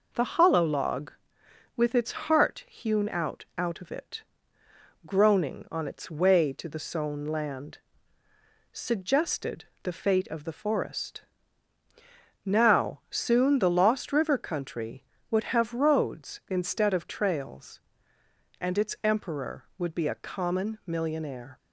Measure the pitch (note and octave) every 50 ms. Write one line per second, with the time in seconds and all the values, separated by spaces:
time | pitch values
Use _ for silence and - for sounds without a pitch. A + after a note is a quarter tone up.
0 | _ _ _ - A#3+ - - - E4 F#4 C4 F3 E3+ D#3 D3+ C#3 C3 C3+ C3 C3+
1 | D3+ - - _ _ _ _ _ _ - - - _ _ _ - A#3 A#3+ - B3
2 | A#3 - - - - - D#4 D4+ G3+ - _ - - _ - - - A3 G#3+ G#3
3 | G3+ - - F3 D#3+ C3+ - _ - _ _ - F3+ F3 E3+ - F3 - - -
4 | _ _ - - _ _ _ _ _ _ _ _ _ _ _ - - _ _ _
5 | - - G3+ F#3+ G#3 G#3+ G#3 F#3+ D#3+ C3+ - - - - - D#3+ D#3 C#3+ - -
6 | - - D#3+ D3 F3+ F#3+ F#3+ F3 D#3+ C#3+ B2+ - - D3+ C#3+ D#3 - - - E3
7 | D3+ D3+ D3 D3 D3 D3+ D#3 D#3 D3+ D3 C3+ C3 C#3+ D3+ C#3+ - _ _ _ _
8 | _ _ _ _ _ _ _ _ _ _ _ _ _ _ _ - - - A#3+ F#3+
9 | F#3 - C4+ C#4+ E4+ - - - - B2+ - - - _ _ _ _ F3+ E3+ -
10 | - G3+ F#3+ F#3 F#3+ - - D3+ D3 E3 D#3 - - G#3 A3 G3 - - D3 -
11 | - - _ - _ _ _ _ _ _ _ _ _ _ _ _ _ _ _ -
12 | - - - - _ _ _ _ _ G3 F#3+ A3 A#3 A3+ F#3+ C#3+ A2 A2 C#3 -
13 | _ _ - - - - A#3 A#3+ B3+ C#4+ C#4+ B3+ G3+ F3+ F3 F3 F3+ G#3+ C4 -
14 | - - C#4+ D4 D#4+ D#4+ D4 A3+ - - E3+ C#3+ C#3 - - A#2+ A2+ A2 B2+ C3
15 | _ _ _ _ _ _ A3+ - - - - B3 A#3 A3 A#3+ A#3+ C#4 D4+ D4+ A#3
16 | D3 A2+ B2 D#3+ - - - - _ _ F#3+ F3+ F3 - - - G#3+ G#3 F#3+ F3
17 | - - - - G#3+ G3 E3+ C#3+ C3+ C3+ C3 C#3 - - - - _ _ _ _
18 | _ _ _ _ _ _ _ _ _ _ _ _ - F3+ F3+ G3+ G#3+ - - _
19 | - G#3+ A3 G#3+ - - D#3 C#3+ B2+ B2 B2+ C3 - _ _ - F3 E3+ D#3+ F3
20 | D#3+ C3+ A2 _ - - - - F3+ F3 F3+ F#3 F#3+ A3 A3 - _ - E3 E3
21 | E3 D#3+ D#3 D#3+ D#3+ D3 C3 B2 A#2+ C3 C3 _ _ _